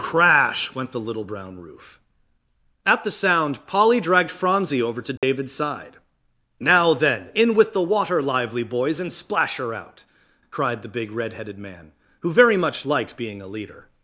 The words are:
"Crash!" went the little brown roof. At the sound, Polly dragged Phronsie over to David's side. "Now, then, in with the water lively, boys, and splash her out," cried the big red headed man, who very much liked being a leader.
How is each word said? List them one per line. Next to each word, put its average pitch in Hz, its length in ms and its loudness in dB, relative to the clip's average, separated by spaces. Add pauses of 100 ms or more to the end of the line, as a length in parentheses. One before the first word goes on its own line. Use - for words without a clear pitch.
"Crash!" 156 720 2
went 127 200 -8
the 127 60 -4
little 110 240 -6
brown 95 360 -12
roof. 80 400 -20 (880)
At 220 160 2
the 202 80 -2
sound, 160 560 0
Polly 220 320 4
dragged 175 320 2
Phronsie 180 500 0
over 117 180 -2
to 117 140 -8
David's 131 400 -2
side. 135 460 -6 (600)
"Now, 170 360 4
then, 120 400 0
in 226 200 4
with 214 200 4
the 190 80 0
water 175 400 0
lively, 123 420 -2
boys, 127 380 -2
and 175 100 -4
splash - 460 -2
her 117 160 -6
out," - 320 -16 (440)
cried 120 340 -4
the 107 120 -14
big 113 160 -6
red 113 220 -6
headed 104 240 -12
man, 90 340 -16 (300)
who 170 100 -4
very 226 240 6
much 156 300 -2
liked 135 320 -2
being 104 240 -8
a 95 60 -14
leader. 95 420 -12 (140)